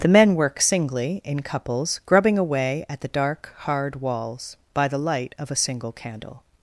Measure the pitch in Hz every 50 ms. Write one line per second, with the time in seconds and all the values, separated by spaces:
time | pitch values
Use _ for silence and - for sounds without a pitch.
0 | - 175 190 208 220 208 185 160 151 139 - - - - 196 180 160 131 127 123
1 | 120 147 185 196 - - 143 143 139 - - 139 _ - 120 123 156 170 - -
2 | _ - 180 196 196 220 208 196 185 160 143 135 131 131 135 156 - - 147 -
3 | - 127 - 147 139 139 156 - - - - - - - 147 139 139 143 135 135
4 | 135 131 123 113 113 113 117 127 - - - _ _ _ _ 143 143 139 139 139
5 | 147 165 156 127 127 - - - 147 - 143 - - - 127 120 117 117 - -
6 | - 117 113 107 - - - 127 _ _ _ _